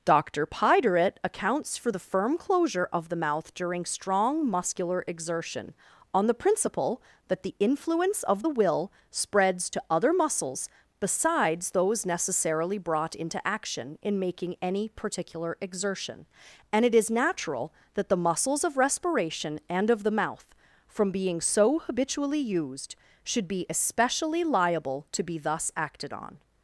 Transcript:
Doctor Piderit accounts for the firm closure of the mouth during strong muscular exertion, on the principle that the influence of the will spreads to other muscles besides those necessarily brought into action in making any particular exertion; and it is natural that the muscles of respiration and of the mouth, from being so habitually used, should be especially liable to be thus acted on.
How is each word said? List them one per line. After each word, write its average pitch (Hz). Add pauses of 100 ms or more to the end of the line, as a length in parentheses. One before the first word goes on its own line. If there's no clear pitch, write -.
Doctor 151
Piderit 208
accounts 214
for -
the 180
firm 226
closure 330
of 165
the 170
mouth 156
during 175
strong 233
muscular 180
exertion, 165 (400)
on 202
the 233
principle 254 (260)
that -
the 185
influence 330
of 202
the 320
will 190 (180)
spreads 190
to -
other 165
muscles 277 (300)
besides 208
those 196
necessarily 170
brought 160
into 160
action 151
in 208
making 180
any 196
particular 170
exertion; 190 (460)
and 220
it 240
is 220
natural 226 (200)
that 202
the 185
muscles 175
of 285
respiration 247
and 190
of 220
the 214
mouth, 175 (320)
from 202
being 185
so 226
habitually 285
used, 165 (260)
should 208
be 180
especially 311
liable 175
to -
be 165
thus 156
acted 156
on. - (240)